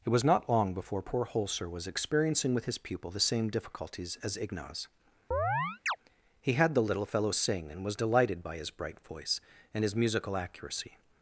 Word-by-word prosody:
It -, -, -2 dB
was 120 Hz, +2 st, +5 dB
not 165 Hz, +1 st, +5 dB
long 110 Hz, -5 st, +4 dB
before 95 Hz, +1 st, -5 dB
poor 120 Hz, +4 st, -1 dB
Holzer 100 Hz, -6 st, -1 dB
was 85 Hz, +1 st, -7 dB
experiencing 150 Hz, +4 st, +2 dB
with 120 Hz, -, 0 dB
his 120 Hz, -, -2 dB
pupil 90 Hz, -1 st, -8 dB
the 105 Hz, -, -7 dB
same 110 Hz, +2 st, +4 dB
difficulties 90 Hz, -5 st, -6 dB
as -, -, -2 dB
Ignaz. -, -, -6 dB, 1.5 s
He 135 Hz, -, +2 dB
had 165 Hz, +2 st, +5 dB
the 125 Hz, -, +6 dB
little 105 Hz, -1 st, 0 dB
fellow 105 Hz, -1 st, 0 dB
sing 90 Hz, -7 st, +1 dB
and 95 Hz, +3 st, -9 dB
was 105 Hz, 0 st, -2 dB
delighted 115 Hz, -5 st, +3 dB
by 80 Hz, 0 st, -7 dB
his 75 Hz, -, -5 dB
bright -, -, -8 dB
voice -, -, -2 dB, 0.3 s
and 110 Hz, 0 st, 0 dB
his 105 Hz, 0 st, +1 dB
musical 110 Hz, -4 st, +1 dB
accuracy. 90 Hz, -1 st, -5 dB
105 Hz, 180 wpm, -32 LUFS, 95-120 Hz, 1.5 s, the